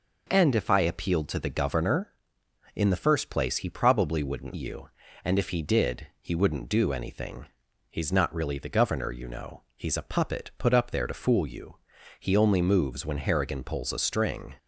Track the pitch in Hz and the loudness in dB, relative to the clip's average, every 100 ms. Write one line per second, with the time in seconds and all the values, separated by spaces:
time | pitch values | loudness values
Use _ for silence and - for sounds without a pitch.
0 | _ _ _ 196 165 113 - 101 85 - | _ _ _ 4 4 2 2 2 2 0
1 | - 85 76 82 71 69 71 82 85 147 | 0 0 0 -4 -2 0 0 2 2 0
2 | 208 _ _ _ _ _ _ - 101 92 | -2 _ _ _ _ _ _ 0 2 2
3 | 151 147 - - 64 - 90 - 123 120 | 2 0 0 -2 -2 -2 -6 2 2 4
4 | 82 80 69 65 65 78 62 53 - _ | 2 0 -2 -4 -6 -8 -8 -8 -14 _
5 | - - - 95 95 85 76 110 69 62 | -20 -8 0 0 0 -4 2 2 2 -2
6 | - _ - 85 95 73 58 110 90 65 | -12 _ -4 2 2 0 -2 0 0 -2
7 | 58 - 53 60 - _ _ _ _ - | -6 -8 -10 -10 -16 _ _ _ _ -6
8 | 76 95 85 82 76 69 - 104 120 73 | 0 2 2 0 -2 -2 -2 2 2 2
9 | 58 60 62 58 - - _ _ 80 78 | -4 -6 -8 -8 -10 -14 _ _ -4 -4
10 | - - 165 - - _ 117 123 - 69 | -2 -2 -2 -4 -8 _ 2 2 0 -4
11 | 60 - - 113 73 55 50 - _ _ | -4 -2 2 2 0 -6 -14 -18 _ _
12 | - - - 98 107 95 90 98 69 - | -20 -8 2 4 6 4 4 4 2 -4
13 | 80 73 71 80 67 69 - 73 - 55 | -4 -2 0 0 0 -4 -4 -6 -4 -4
14 | - 110 107 55 50 - | -4 -2 -2 -2 -10 -16